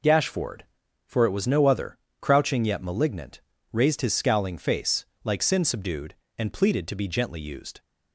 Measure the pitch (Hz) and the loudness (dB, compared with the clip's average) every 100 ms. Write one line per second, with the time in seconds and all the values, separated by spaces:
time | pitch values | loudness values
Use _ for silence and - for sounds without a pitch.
0 | 147 156 - - 71 - - _ _ _ | 6 4 2 -6 -8 -10 -20 _ _ _
1 | _ 127 113 101 98 143 139 110 57 _ | _ 2 2 2 0 4 4 2 -4 _
2 | _ _ - 143 143 127 110 92 90 95 | _ _ 2 4 4 0 0 -2 -4 -2
3 | 151 95 62 - _ _ _ 113 143 143 | -2 -2 -10 -16 _ _ _ 2 2 2
4 | 117 - 131 107 95 85 - 107 - - | -2 0 2 2 0 -4 -2 -2 -2 -6
5 | - _ 110 101 - 185 160 110 92 76 | -8 _ -4 -2 0 0 0 -2 -4 -6
6 | 76 - _ - 107 - 214 127 85 101 | -8 -16 _ -6 -6 0 2 2 -4 -6
7 | 98 101 120 80 73 69 - - _ _ | -4 -2 -4 -6 -8 -10 -12 -18 _ _
8 | _ | _